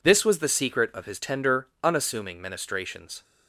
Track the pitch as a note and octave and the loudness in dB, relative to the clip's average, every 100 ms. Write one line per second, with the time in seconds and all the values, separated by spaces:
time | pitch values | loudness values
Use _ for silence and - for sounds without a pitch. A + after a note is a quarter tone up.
0 | E3 G3+ A3 F3 D#3 - - C3 A2+ A2+ | 6 6 6 2 0 0 0 0 0 -2
1 | - F#2+ - C3+ C3+ C3 - _ E3 D#3+ | -10 -10 -4 0 2 0 -2 _ 0 0
2 | - A2+ G2 F2 F#2 F2+ - F#2+ F2+ - | -2 -4 -8 -10 -10 -10 -6 -6 -6 -12
3 | E2+ - _ _ | -16 -18 _ _